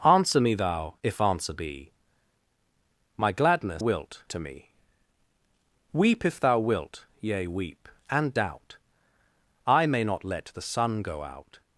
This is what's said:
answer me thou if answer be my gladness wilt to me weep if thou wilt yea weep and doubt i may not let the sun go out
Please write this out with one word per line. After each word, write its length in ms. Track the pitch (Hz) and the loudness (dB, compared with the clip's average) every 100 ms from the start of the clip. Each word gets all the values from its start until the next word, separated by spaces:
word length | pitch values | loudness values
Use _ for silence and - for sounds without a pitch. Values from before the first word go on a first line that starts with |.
answer 380 | 156 190 185 147 | 8 6 6 2
me 140 | 120 | 2
thou 400 | 104 92 82 80 - | 2 0 -2 -6 -6
if 180 | 117 - | -6 0
answer 320 | 104 87 - | 0 0 -4
be 380 | 80 80 69 71 _ _ _ _ _ _ _ _ _ _ _ _ - | -8 -10 -10 -18 _ _ _ _ _ _ _ _ _ _ _ _ -2
my 140 | 104 | -2
gladness 520 | 95 151 175 101 82 | 2 2 2 -2 -2
wilt 460 | 113 90 - - _ | 0 0 -4 -20 _
to 100 | 87 | -10
me 300 | 73 67 _ _ _ _ _ _ _ _ _ _ _ _ _ | -10 -14 _ _ _ _ _ _ _ _ _ _ _ _ _
weep 320 | 151 214 233 | 2 2 4
if 160 | 175 - | -2 0
thou 200 | 135 120 | 2 2
wilt 460 | 113 101 71 - _ _ | 2 -2 -4 -16 _ _
yea 280 | 107 101 90 | -6 -4 -4
weep 420 | 90 90 - - _ - | -4 -6 -10 -20 _ -4
and 240 | 139 151 | -2 0
doubt 460 | 120 98 71 _ - _ _ _ _ _ _ _ _ - | -2 -2 -6 _ -20 _ _ _ _ _ _ _ _ 2
i 200 | 139 160 | 4 4
may 180 | 127 | 2
not 200 | 107 95 | 0 -2
let 280 | 95 87 - | -4 -6 -8
the 80 | - | -14
sun 400 | - - 117 110 | -6 -2 -2 -2
go 220 | 90 78 | -4 -8
out 360 | 71 67 - - _ | -10 -12 -20 -20 _